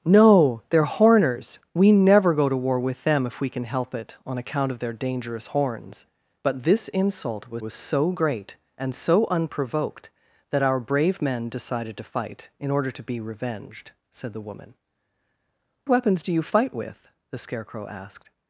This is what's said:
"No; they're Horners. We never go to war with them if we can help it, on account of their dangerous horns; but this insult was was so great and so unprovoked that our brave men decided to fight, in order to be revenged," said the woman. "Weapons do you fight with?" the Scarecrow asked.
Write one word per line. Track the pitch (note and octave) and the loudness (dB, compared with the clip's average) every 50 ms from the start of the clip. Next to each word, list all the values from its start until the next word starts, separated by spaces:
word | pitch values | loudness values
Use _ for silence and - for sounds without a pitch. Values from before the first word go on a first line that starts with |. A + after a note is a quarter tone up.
| _ | _
"No; | E3 F#3+ G#3 A3 A3 G#3 F#3 D#3 C3 A#2 A2 _ _ | 6 6 8 10 10 8 8 6 4 2 -4 _ _
they're | - D#3+ D3+ | 2 2 2
Horners. | C#3 - - G#3+ A3+ A#3 A3 F3+ C3+ B2 A2+ - - - - _ _ _ | 0 2 6 6 8 8 6 4 2 0 -4 -8 -14 -18 -20 _ _ _
We | E3 F#3+ G#3 | 4 6 6
never | G#3+ G3 F#3+ F#3+ G3+ G#3 F#3 F3+ D#3 | 8 8 8 8 6 6 6 4 2
go | C#3+ C#3+ C3+ | 2 2 2
to | C3+ | 0
war | C3 B2+ C3 B2+ B2+ | -2 0 -2 -2 0
with | B2 C3 B2+ _ _ | -2 -4 -4 _ _
them | D#3 D3+ C#3+ B2+ | 0 2 2 0
if | A#2+ - - | -2 -4 -6
we | C#3 B2+ | -6 -6
can | - B2+ B2 | -4 -6 -6
help | A2 B2 C3 B2 _ - | -4 -4 -4 -4 _ -8
it, | A#2 - - - _ _ | -10 -10 -10 -18 _ _
on | - C3 B2+ | -8 -8 -8
account | A#2+ - - C#3+ C3+ C3 | -8 -6 -4 -2 -2 -2
of | B2+ A#2 | -4 -6
their | B2 A#2 A#2 | -6 -8 -6
dangerous | G#2+ B2+ B2+ B2+ B2+ A#2 A#2+ A#2 A2+ - | -6 -6 -4 -4 -4 -6 -6 -8 -10 -10
horns; | - - C#3+ C#3+ B2+ A#2 A2+ A2 G#2 G2+ - - _ _ _ _ _ _ _ | -4 -2 -2 -2 -2 -4 -8 -12 -16 -18 -20 -20 _ _ _ _ _ _ _
but | _ C#3 C3+ C3 A#2+ | _ -2 -2 0 2
this | D3+ G3 A3+ - | 2 2 2 0
insult | - - F#3+ F#3+ G3+ G3 - - C3 A2 G#2 - B2 | -4 -2 0 0 0 -2 -4 -6 -6 -6 -6 -10 -8
was | A#2 A#2 | -8 -8
was | G#2+ A2 | -8 -8
so | - - - - D3+ C#3 D3 F3+ | -8 -8 -6 -2 -2 0 0 -2
great | F3+ D#3+ D#3+ D3+ C3 G#2 G2 - - _ _ _ _ | -2 -2 -2 -2 -2 -4 -10 -14 -20 _ _ _ _
and | - C3 C3 | -8 -6 -6
so | B2 - - - E3 G3+ A3+ | -6 -6 0 2 2 2 2
unprovoked | - F3+ E3+ E3 D#3 - - C3+ A#2+ - D3+ D3 - _ - - - _ _ _ _ _ _ _ _ | 0 0 -2 -2 -4 -4 -6 -6 -4 -2 -4 -4 -4 _ -14 -20 -20 _ _ _ _ _ _ _ _
that | - C#3 | -2 0
our | C3+ C3+ C3 C3 | 0 0 0 -2
brave | A#2 - C#3 C#3+ D3+ F3+ F#3 - | -2 -2 0 2 2 0 0 -2
men | D#3 C#3 B2+ A#2+ A#2 A#2 | -4 -4 -4 -4 -6 -6
decided | - B2 - - B2+ A#2 A2+ A2+ G#2+ | -8 -8 -8 -6 -6 -6 -6 -8 -10
to | - A2 - | -14 -16 -8
fight, | _ B2 A2 G2+ G#2 - - - _ _ | _ -8 -6 -6 -12 -16 -20 -20 _ _
in | D3 C#3 | -6 -2
order | C#3 C#3+ C3+ C3 | -2 -2 -2 -4
to | - - A#2 | -8 -10 -10
be | - B2 A#2 | -8 -8 -8
revenged," | G#2+ A2 A2 G2+ B2+ B2 A2+ G2+ F#2+ F#2 G#2+ - - - _ _ _ _ | -8 -10 -10 -8 -8 -8 -8 -8 -12 -16 -18 -20 -20 -20 _ _ _ _
said | _ - - A#2 | _ -14 -14 -12
the | G2+ A2 | -12 -12
woman. | G#2 G#2 G2+ G2+ - - A#2+ _ _ _ _ _ _ _ _ _ _ _ _ _ _ _ _ _ _ _ _ _ _ | -12 -12 -14 -14 -18 -20 _ _ _ _ _ _ _ _ _ _ _ _ _ _ _ _ _ _ _ _ _ _ _
"Weapons | - B3 F#3+ - A3 F#3+ E3 - | 0 0 2 2 0 -2 0 -2
do | - E3+ | -2 -2
you | E3 | -2
fight | D#3 - - G#3 B3+ C4 - | -2 0 0 0 0 0 -6
with?" | A#2 A2 G#2+ - _ _ _ _ _ _ _ | -10 -10 -10 -12 _ _ _ _ _ _ _
the | - | -12
Scarecrow | A#2+ - - B2+ A#2 G#2+ - - A2+ G#2 | -12 -8 -8 -8 -8 -8 -10 -12 -12 -10
asked. | - G#2 F#2+ F#2+ G2+ - - _ _ _ _ _ | -10 -12 -14 -14 -16 -18 -20 _ _ _ _ _